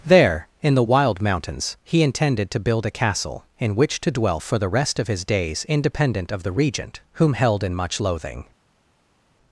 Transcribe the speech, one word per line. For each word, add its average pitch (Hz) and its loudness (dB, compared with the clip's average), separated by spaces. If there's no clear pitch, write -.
There, 139 6
in 143 4
the 131 4
wild 117 2
mountains, 90 -4
he 165 2
intended 131 0
to 113 -4
build 113 0
a 110 -2
castle, - -4
in 107 0
which 135 0
to 170 0
dwell 107 0
for 113 -4
the 101 0
rest 123 -2
of 113 -2
his 92 -4
days 87 -2
independent 139 0
of 98 -6
the 95 -4
Regent, 123 -4
whom 156 2
held 107 2
in 90 -2
much 90 -4
loathing. 78 -4